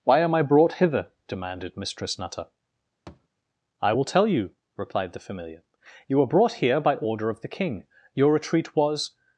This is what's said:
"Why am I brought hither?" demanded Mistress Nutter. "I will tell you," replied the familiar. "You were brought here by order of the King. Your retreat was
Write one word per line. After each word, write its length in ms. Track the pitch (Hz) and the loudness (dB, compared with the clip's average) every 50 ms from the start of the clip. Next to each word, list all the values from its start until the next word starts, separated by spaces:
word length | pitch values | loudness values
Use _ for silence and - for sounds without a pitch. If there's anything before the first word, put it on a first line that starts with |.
| _ | _
"Why 180 | 123 127 156 | 4 4 4
am 120 | 170 165 160 | 4 2 2
I 80 | 160 | 0
brought 320 | 156 - 143 147 165 170 - | 2 4 6 6 6 4 2
hither?" 360 | - 185 170 139 104 90 - _ _ _ | 0 0 2 2 -2 -4 -6 _ _ _
demanded 500 | - - 95 92 92 92 90 92 90 _ | -10 -10 -8 -8 -8 -10 -10 -10 -10 _
Mistress 400 | 98 95 - - - 98 90 - | -10 -10 -10 -8 -8 -8 -8 -8
Nutter. 300 | - 92 87 - - 85 _ _ _ _ _ _ _ _ _ _ _ _ - - _ _ _ _ _ _ _ _ _ _ _ _ _ | -8 -10 -10 -10 -12 -12 _ _ _ _ _ _ _ _ _ _ _ _ -20 -20 _ _ _ _ _ _ _ _ _ _ _ _ _
"I 140 | - 104 | -2 0
will 120 | 113 127 135 | 0 0 -2
tell 220 | - - 175 208 | 0 2 2 2
you," 240 | 226 185 123 95 87 _ _ _ _ _ | 2 0 -2 -2 -4 _ _ _ _ _
replied 360 | - 98 - - 104 95 87 | -10 -10 -4 -4 -4 -4 -4
the 80 | 87 - | -10 -16
familiar. 420 | - - 104 92 85 80 80 82 _ _ _ _ _ - - - _ | -14 -12 -12 -12 -12 -14 -16 -18 _ _ _ _ _ -20 -20 -20 _
"You 100 | _ 135 | _ 2
were 100 | 143 139 | 2 2
brought 260 | 113 156 180 233 220 | 4 4 4 4 4
here 280 | - - - 120 127 156 | 0 0 0 2 2 2
by 140 | 147 156 139 | 2 0 0
order 340 | - - 110 110 107 107 113 | 0 -2 -4 -4 -2 -4 -4
of 120 | 110 - | -4 -6
the 80 | - | -10
King. 400 | - - - 190 170 117 87 - _ _ _ _ _ _ | -14 -8 -6 -6 -6 -6 -8 -12 _ _ _ _ _ _
Your 180 | 135 135 147 | 2 4 4
retreat 440 | 151 151 - - - 160 160 - _ | 4 2 0 0 -2 -2 -2 0 _
was 400 | 160 147 147 151 147 - - _ _ _ _ _ | 0 0 2 0 -4 -6 -8 _ _ _ _ _